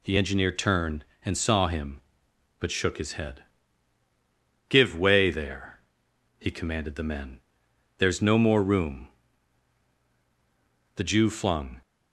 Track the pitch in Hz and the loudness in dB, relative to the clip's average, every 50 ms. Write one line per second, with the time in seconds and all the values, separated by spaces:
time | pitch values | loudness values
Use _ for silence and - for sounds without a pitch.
0 | _ - 98 98 98 92 98 98 95 92 90 - - 104 95 87 82 80 76 76 | _ 0 0 0 2 2 0 0 0 0 -2 -2 -2 0 0 0 0 -2 -6 -8
1 | - _ _ _ - 107 92 - - - 113 98 92 90 85 78 73 71 69 69 | -10 _ _ _ -6 -6 -4 -2 0 0 2 2 2 0 -2 -4 -6 -8 -12 -14
2 | _ _ _ _ _ _ _ _ _ _ _ _ - 85 - - - 87 - - | _ _ _ _ _ _ _ _ _ _ _ _ -6 -6 -4 -2 -2 -4 -4 -4
3 | 80 - - - 78 71 67 - - _ _ _ _ _ _ _ _ _ _ _ | -10 -10 -8 -10 -10 -10 -12 -16 -20 _ _ _ _ _ _ _ _ _ _ _
4 | _ _ _ _ _ _ _ _ _ _ _ _ _ _ - 135 127 - 80 82 | _ _ _ _ _ _ _ _ _ _ _ _ _ _ 4 4 4 4 0 0
5 | 90 98 101 98 98 92 80 78 76 67 67 - - - - _ _ _ _ _ | 2 4 6 6 4 2 0 -2 -8 -8 -10 -14 -16 -18 -20 _ _ _ _ _
6 | _ _ _ _ _ _ _ _ - - - - 90 82 80 80 76 76 73 - | _ _ _ _ _ _ _ _ -10 -8 -8 -6 -6 -6 -6 -6 -6 -8 -8 -8
7 | 80 78 76 71 69 65 65 - _ _ _ _ _ _ _ _ _ _ _ _ | -8 -6 -6 -8 -10 -12 -16 -20 _ _ _ _ _ _ _ _ _ _ _ _
8 | 95 92 87 - 104 104 110 113 113 110 110 107 98 95 101 95 85 73 67 65 | 0 2 2 2 2 4 4 6 6 4 4 4 4 4 2 2 0 -2 -6 -12
9 | 67 - _ _ _ _ _ _ _ _ _ _ _ _ _ _ _ _ _ _ | -16 -20 _ _ _ _ _ _ _ _ _ _ _ _ _ _ _ _ _ _
10 | _ _ _ _ _ _ _ _ _ _ _ _ _ _ _ _ _ _ _ - | _ _ _ _ _ _ _ _ _ _ _ _ _ _ _ _ _ _ _ -6
11 | 98 82 95 110 110 107 - - - 101 85 76 69 65 64 64 _ _ _ _ | -4 0 2 2 2 2 0 -2 -2 -2 -2 -2 -4 -10 -14 -18 _ _ _ _
12 | _ _ | _ _